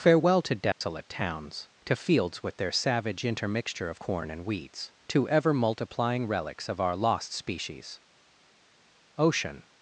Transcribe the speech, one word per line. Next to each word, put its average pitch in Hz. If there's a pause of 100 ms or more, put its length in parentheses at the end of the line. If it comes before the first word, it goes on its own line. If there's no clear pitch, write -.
Farewell 170
to -
desolate 92
towns, 80 (160)
to -
fields 110
with -
their 90
savage 113
intermixture 110
of 82
corn 82
and 82
weeds, 92 (160)
to 131
ever 156
multiplying 120
relics 87
of 92
our 90
lost 104
species. - (1200)
Ocean 147 (180)